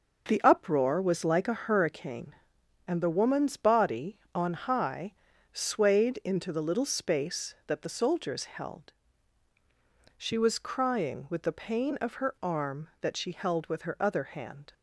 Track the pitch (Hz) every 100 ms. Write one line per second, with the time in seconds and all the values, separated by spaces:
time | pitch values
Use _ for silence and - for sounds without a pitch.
0 | _ _ - 220 269 339 - 147 131 160
1 | 185 170 165 165 202 226 - 208 160 -
2 | 147 120 - - _ _ _ _ - 175
3 | 170 165 233 277 285 - 208 233 185 117
4 | 160 - _ 180 175 170 - 254 147 131
5 | 190 _ _ _ _ - - - 208 202
6 | 233 254 - 190 185 160 156 190 269 -
7 | - 151 139 - - - - 147 170 -
8 | 240 330 - 127 - - 143 - - _
9 | _ _ _ _ _ _ _ _ _ _
10 | _ _ - 226 226 - - - 254 247
11 | 147 123 139 165 - - - 226 269 -
12 | 240 - 262 - 180 160 143 139 160 _
13 | 160 - 185 175 196 165 156 160 175 -
14 | 208 175 135 160 123 143 147 _